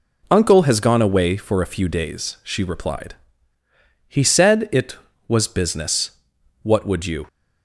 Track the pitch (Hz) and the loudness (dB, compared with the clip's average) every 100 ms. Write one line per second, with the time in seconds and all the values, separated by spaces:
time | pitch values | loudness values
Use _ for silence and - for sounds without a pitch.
0 | _ _ _ 190 220 190 143 110 117 117 | _ _ _ 2 6 6 6 2 2 2
1 | 107 95 87 98 - 98 87 - 92 85 | 2 2 0 -2 -2 -2 -2 -4 -4 -2
2 | 76 78 - - - - 90 82 - 69 | -6 -8 -12 -12 -12 -6 -6 -6 -8 -8
3 | - - _ _ _ _ _ _ _ _ | -14 -20 _ _ _ _ _ _ _ _
4 | _ 143 131 - 190 220 226 127 - - | _ -2 2 4 4 2 0 -4 -4 -18
5 | _ _ - 113 - - 87 80 76 - | _ _ -2 -2 -2 -4 -4 -6 -6 -6
6 | - _ _ _ _ _ 107 107 104 90 | -6 _ _ _ _ _ 0 0 0 -4
7 | 85 78 76 _ _ _ | -4 -8 -10 _ _ _